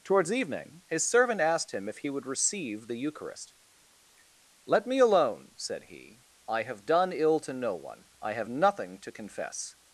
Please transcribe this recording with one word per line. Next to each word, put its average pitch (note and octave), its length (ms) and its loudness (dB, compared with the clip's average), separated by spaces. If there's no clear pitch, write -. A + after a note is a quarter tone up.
Towards F#3+ 280 4
evening, D#3 580 -4
his D#3+ 180 -2
servant A#3 340 4
asked D#3+ 300 2
him G2+ 160 -6
if G#2+ 120 -10
he D3 100 -4
would C#3 160 -6
receive B2 640 -4
the A#2 100 -6
Eucharist. C3+ 560 -8
'Let G3+ 220 2
me C4 120 0
alone,' D3 560 4
said - 280 -8
he, - 380 -20
'I A2+ 160 0
have A2 220 -8
done F3+ 280 4
ill D#3 280 4
to D3 120 -8
no B2 220 -2
one. C2+ 300 -14
I G#2+ 120 -4
have A2 160 -4
nothing B2 520 0
to - 120 -14
confess. - 640 -10